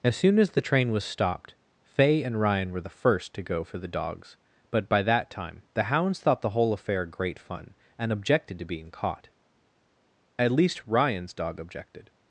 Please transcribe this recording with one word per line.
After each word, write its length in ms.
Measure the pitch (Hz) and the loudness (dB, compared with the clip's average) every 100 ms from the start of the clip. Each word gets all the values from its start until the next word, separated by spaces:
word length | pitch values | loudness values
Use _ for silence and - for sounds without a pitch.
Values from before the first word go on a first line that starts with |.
As 120 | 123 | 0
soon 240 | - 190 208 | 4 4 6
as 120 | 202 | 4
the 100 | - | 2
train 300 | - 135 123 | 2 2 2
was 120 | 107 | 0
stopped 520 | - - 95 90 - _ _ _ | -2 -2 0 0 -10 _ _ _
Faye 400 | _ - 139 156 | _ 2 4 4
and 160 | 127 113 | 0 0
Ryan 320 | 107 98 95 | 2 2 0
were 100 | 90 | -6
the 80 | 82 | -8
first 440 | - 127 98 - | 0 2 2 -2
to 80 | - | -12
go 200 | 90 85 | -4 -4
for 140 | - 92 | -4 -8
the 100 | 87 | -6
dogs, 500 | 87 80 - - - _ _ _ | -4 -4 -8 -16 -20 _ _ _
but 180 | 113 98 | -4 2
by 140 | 104 | 0
that 260 | 101 117 - | 4 2 0
time 340 | - 85 85 _ | -10 -10 -12 _
the 100 | - | -4
hounds 360 | 107 147 190 185 | 0 0 0 0
thought 220 | - 131 | 0 0
the 100 | 110 | 0
whole 220 | 107 113 | 0 0
affair 320 | 104 - 95 | 0 -2 -4
great 320 | 87 - 92 - | -4 -4 -6 -6
fun 380 | - 95 - _ _ - | -14 -14 -14 _ _ -8
and 140 | 113 | -4
objected 460 | 104 101 151 - 90 | -2 0 0 0 -12
to 60 | |
being 260 | 85 80 80 | -8 -8 -10
caught 380 | - 98 82 - _ _ _ _ _ _ _ _ _ _ - | -6 -6 -6 -14 _ _ _ _ _ _ _ _ _ _ -2
at 100 | 120 | 0
least 360 | 127 127 - - | 4 2 0 -2
Ryan's 460 | 113 143 95 90 | 2 2 -2 -6
dog 260 | - 82 82 | -6 -6 -6
objected. 500 | 85 76 - - - _ _ | -12 -12 -14 -20 -20 _ _